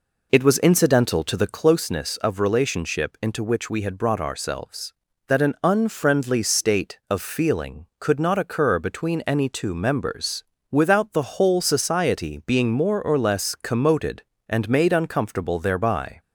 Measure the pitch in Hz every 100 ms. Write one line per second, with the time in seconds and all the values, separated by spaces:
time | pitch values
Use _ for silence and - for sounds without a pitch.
0 | _ _ _ 131 139 135 160 180 151 127
1 | 120 82 80 92 104 - 156 165 - 85
2 | 71 - 107 95 101 113 135 92 80 -
3 | 76 _ 110 110 107 117 - 110 101 95
4 | 117 104 73 67 - 67 - - - _
5 | _ _ _ 135 143 - 165 208 226 -
6 | 147 143 123 127 104 - 113 104 - -
7 | _ 95 - - 160 98 69 71 82 _
8 | - 143 165 196 - - 139 87 92 -
9 | 165 160 - 143 135 - 107 85 104 139
10 | - - - - _ _ _ 139 160 202
11 | 220 160 135 - 190 180 - 143 - 170
12 | 165 95 80 73 - 127 123 120 180 208
13 | - 147 107 101 - - - 117 147 156
14 | 73 62 _ _ - 110 107 135 175 175
15 | 165 143 117 - 85 87 95 92 113 82
16 | 67 - _